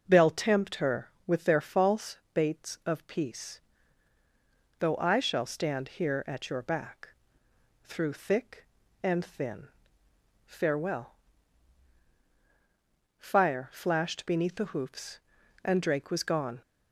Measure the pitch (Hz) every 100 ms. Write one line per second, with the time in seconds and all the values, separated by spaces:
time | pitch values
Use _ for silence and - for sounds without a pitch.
0 | - 185 160 160 - 202 196 - 143 123
1 | - _ - 170 - 151 - 190 190 214
2 | - - _ - 156 156 - - - 156
3 | - - 135 - - - _ _ _ _
4 | _ _ _ _ _ _ _ _ 165 -
5 | 170 220 - 135 127 - 160 139 131 -
6 | 165 135 - 135 - 131 120 160 117 -
7 | - _ _ _ _ _ _ _ - -
8 | 160 139 - 208 - - _ _ _ _
9 | 190 175 175 - 131 101 - _ _ _
10 | _ _ _ _ _ - 165 147 175 139
11 | 127 _ _ _ _ _ _ _ _ _
12 | _ _ _ _ _ _ _ _ _ _
13 | _ _ - 196 180 131 131 - 180 160
14 | 165 - - 170 175 175 208 160 131 -
15 | - - _ _ _ _ - 185 170 143
16 | - 175 - 165 131 123 _ _ _